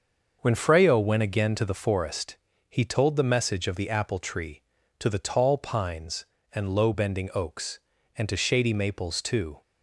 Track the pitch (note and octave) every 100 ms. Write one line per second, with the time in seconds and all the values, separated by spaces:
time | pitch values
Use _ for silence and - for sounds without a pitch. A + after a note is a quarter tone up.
0 | _ _ _ _ B2 A2+ - D#3+ F#3 A#2
1 | G#2 A2 G#2+ G#2+ G#2+ A2 G2 F#2+ - G2
2 | D#2 - - - _ _ _ - A2+ -
3 | C#3+ D3 B2+ B2 - F#2+ G2+ F2+ G2+ A2
4 | G#2 F#2+ - F#2 D#2+ D2 _ _ _ _
5 | A#2 G2+ - B2 B2+ C#3+ - A#2 F#2 E2
6 | D#2+ - - _ _ G#2+ G2 G2 A2+ G#2+
7 | G2+ F#2+ F#2+ G#2 E2 - - - _ _
8 | _ - G#2+ F#2 - B2+ A#2+ G#2 G2+ -
9 | F2+ - - A#2 D#2+ D2 _ _